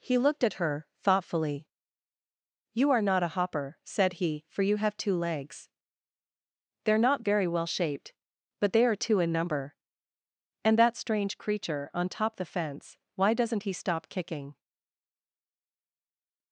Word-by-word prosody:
He 250 - +2
looked 285 +2 +2
at 230 - +4
her 155 -4 -2
thoughtfully. 165 -6 0 1.0
"You 265 +6 +3
are 245 -6 +4
not 190 -2 +3
a 170 -2 -1
Hopper," 165 -6 -3
said 185 -3 +1
he, 160 -3 -3
"for 195 - -2
you 205 +2 +3
have 210 0 -1
two 195 -3 0
legs. 165 -5 -4 1.2
They're 215 +1 +4
not 280 +2 +3
very 205 -2 +2
well 170 -1 -1
shaped, 160 -4 -3 0.4
but 205 -1 +1
they 225 +1 +6
are 240 -3 +4
two 210 0 +2
in 170 -1 +2
number. 155 -4 -2 0.9
And 220 0 +5
that 235 +1 +6
strange 210 -4 -2
creature 165 -9 -3
on 175 +1 -1
top 220 +3 -2
the 185 - -4
fence 155 -4 -6 0.2
why 200 +4 +3
doesn't 230 -3 0
he 195 -2 -3
stop 170 -2 -3
kicking? 150 -6 -6
185 Hz, 150 wpm, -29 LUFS, 165-215 Hz, 1.2 s, they